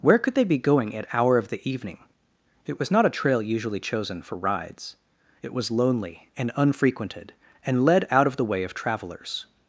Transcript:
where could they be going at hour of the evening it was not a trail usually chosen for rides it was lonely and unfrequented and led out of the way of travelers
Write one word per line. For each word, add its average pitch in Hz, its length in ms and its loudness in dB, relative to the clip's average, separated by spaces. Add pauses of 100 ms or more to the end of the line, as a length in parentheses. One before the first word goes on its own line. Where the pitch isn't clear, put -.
where 165 160 6
could 247 160 -2
they 262 100 2
be 175 140 2
going 123 380 0
at 107 180 -8
hour 123 240 4
of 110 120 -2
the - 180 -8
evening 120 320 -8 (640)
it 143 140 -8
was - 100 -2
not 214 160 4
a 180 40 4
trail 131 300 0
usually 110 400 -4
chosen 98 440 -6
for - 120 -10
rides 92 600 -6 (460)
it 120 100 -10
was 120 180 -4
lonely 117 680 -2
and 120 180 -4
unfrequented 131 800 0 (320)
and 127 180 2
led 175 260 4
out 139 160 6
of 131 120 -2
the 131 60 0
way 98 200 0
of 87 100 -8
travelers - 720 -8 (240)